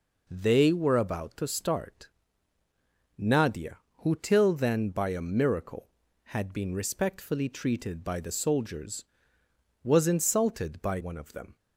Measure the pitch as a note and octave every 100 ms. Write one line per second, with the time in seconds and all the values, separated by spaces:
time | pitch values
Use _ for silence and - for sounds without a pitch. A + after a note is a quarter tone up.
0 | _ _ _ F#2 G#2+ B2 D3+ F3 D#3 B2+
1 | G2 F2 D#2+ - D3 - - D3+ - _
2 | - _ _ _ _ _ _ _ _ _
3 | _ - G#2 C#3 D3 E2+ D2+ - _ _
4 | D#3 D#3+ - G#3 G3+ D#3+ B2 A2+ G#2+ F#2
5 | G2 F2+ E2+ G#2 C#3 F2+ - - _ _
6 | _ _ - A2 G2 G2+ F#2+ F#2 G2+ -
7 | F#3+ F#3+ - D3+ C#3 - C3 A#2 G#2+ E2+
8 | F2+ F2+ E2+ - D3+ D3 A2+ D#2 C#2 -
9 | - _ _ _ _ _ _ _ A#2 D#3+
10 | D#3+ F3 - A3 A3+ - E2+ E2 G2 F#2+
11 | F2 E2+ D2+ - - - _